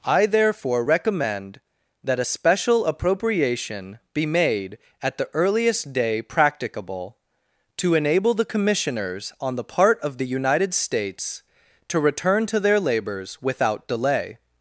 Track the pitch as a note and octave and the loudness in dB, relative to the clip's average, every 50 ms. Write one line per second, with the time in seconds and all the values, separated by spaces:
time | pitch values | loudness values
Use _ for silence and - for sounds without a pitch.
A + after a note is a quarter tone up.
0 | - B2+ D3 F3 G#3 G#3+ G3+ A3 A3 A3 G#3+ - - C3 B2 A#2+ A#2+ C3 D#3 F3+ | 0 2 2 2 2 2 2 2 2 2 0 -2 -4 -2 0 0 2 2 2 2
1 | - A3+ G3+ F3 C3 A2 G#2 G2 G2 G2 G2 - _ _ _ _ _ _ _ _ | 2 -2 0 0 -2 -2 -2 -4 -8 -10 -16 -18 _ _ _ _ _ _ _ _
2 | - C3 C3 A#2+ B2 - - - - D#3+ F#3 G3 - B3 A#3 A#3 G#3 E3 D3 - | -2 -2 0 0 -2 -4 -6 0 2 2 2 2 2 2 2 2 2 0 -2 0
3 | - F3 G3 G3 A3+ A3+ A3 F3+ D3 B2 B2 A#2 - - A2 G2+ F#2+ F#2+ G#2 - | 0 -2 0 0 -2 -2 0 2 2 0 0 -4 -6 -8 -10 -10 -10 -12 -16 -18
4 | _ _ _ D3+ D#3 D3+ D#3 F3 E3+ C#3 A2+ G2+ F#2+ F#2+ G2+ _ _ _ _ _ | _ _ _ -4 -2 0 0 2 2 2 0 -2 -4 -8 -12 _ _ _ _ _
5 | - C#3 - - C#3 - - D3+ F3 G3 G#3 A3+ A#3 A#3 A3 - - C#3+ B2+ B2+ | -6 -6 -4 -4 -6 -4 0 0 0 2 2 2 2 0 0 -2 -8 -4 -2 -2
6 | A#2 A2+ A2 A2 A2+ _ - E3 D3+ D3 - _ B2+ A2 - A2 F#2 F2 F#2+ F#2 | 0 0 0 -2 -4 _ 4 4 4 4 4 _ -8 -6 -6 -10 -10 -8 -10 -10
7 | F2+ F#2 _ _ _ _ _ _ _ _ _ _ _ _ _ - - F3+ E3 D#3 | -10 -12 _ _ _ _ _ _ _ _ _ _ _ _ _ -2 0 2 2 4
8 | D3+ D3 D#3+ F#3 F#3+ A#3 A#3 G3 A3+ - - G#3+ G3 G#3 G#3 - - D3+ B2+ A2 | 4 2 2 4 2 2 2 2 -2 -2 0 0 0 2 0 0 -2 -4 -4 -4
9 | G2+ F#2 F#2 G2 - - - _ C#3 C3 B2+ B2 A2+ - - - F#3 G#3+ A3+ - | -4 -6 -6 -8 -10 -14 -12 _ -6 -4 -4 -4 -8 -4 2 4 6 6 4 2
10 | - D3 C3 B2 C3+ B2+ B2+ C3 C3 C3 C#3+ D#3+ F#3+ F#3+ F3 - - - C3+ A2+ | -2 -8 -4 -4 -4 -2 -2 0 2 2 2 2 0 -2 -2 -6 -4 -2 -2 -2
11 | G#2 G2 F2+ - - - - - _ _ _ _ _ _ _ _ _ - - D#3+ | -2 -4 -6 -8 -12 -12 -12 -14 _ _ _ _ _ _ _ _ _ -4 -2 2
12 | D3 D3 D3 - - F#3 G3 G#3+ A3+ G#3+ A3+ G#3+ F#3+ G3+ G#3 G#3 F#3+ C#3+ A#2 A2 | 2 2 0 2 0 2 2 2 0 0 -2 0 2 2 2 2 2 0 0 0
13 | G2+ G#2 G2+ F#2+ F#2+ - - _ B2+ C3 B2+ - C3 A2 G#2+ - _ - A#2+ A2+ | -2 -4 -6 -6 -8 -10 -14 _ -4 -4 -2 0 0 0 0 -2 _ -6 -4 0
14 | A#2+ C#3 C#3+ A2+ F#2 F#2+ - _ _ _ _ _ | 0 0 0 0 -2 -6 -12 _ _ _ _ _